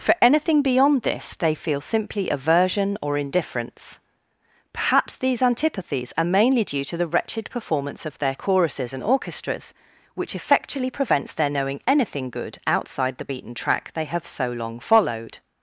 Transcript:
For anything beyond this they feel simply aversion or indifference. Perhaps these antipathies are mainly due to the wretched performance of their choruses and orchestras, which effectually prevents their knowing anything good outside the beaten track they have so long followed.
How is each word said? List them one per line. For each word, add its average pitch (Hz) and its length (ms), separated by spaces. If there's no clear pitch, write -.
For - 120
anything 294 440
beyond 269 400
this - 320
they 160 180
feel 147 260
simply 208 520
aversion 180 720
or 147 160
indifference. 139 800
Perhaps - 460
these 262 240
antipathies 226 760
are 175 220
mainly 247 240
due 139 220
to 165 120
the 175 80
wretched 165 460
performance 143 520
of 151 140
their 135 160
choruses 156 600
and 131 80
orchestras, - 720
which - 180
effectually 254 560
prevents - 460
their 147 160
knowing 139 340
anything 156 460
good - 340
outside 131 540
the - 120
beaten 120 260
track - 360
they 160 140
have 151 200
so - 240
long 117 300
followed. 120 600